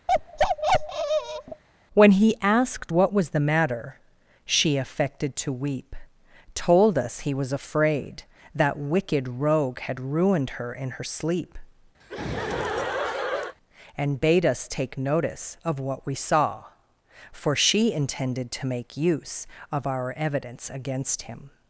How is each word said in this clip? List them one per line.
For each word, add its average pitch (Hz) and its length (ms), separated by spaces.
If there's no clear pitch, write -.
When 208 180
he 208 300
asked 220 500
what 175 240
was 190 160
the 156 100
matter, 147 600
she - 320
affected 135 600
to - 160
weep, 135 420
told 180 460
us - 220
he 143 120
was 135 200
afraid 147 680
that 143 240
wicked 147 500
rogue 139 520
had 131 200
ruined 156 500
her 120 220
in 131 180
her 123 120
sleep, - 540
and 143 220
bade 165 260
us 127 220
take - 300
notice 143 680
of 147 140
what 135 260
we 139 100
saw, 139 500
for 143 240
she 220 360
intended 127 600
to - 140
make 123 300
use 147 500
of 143 140
our 127 300
evidence 139 580
against 135 500
him. 135 260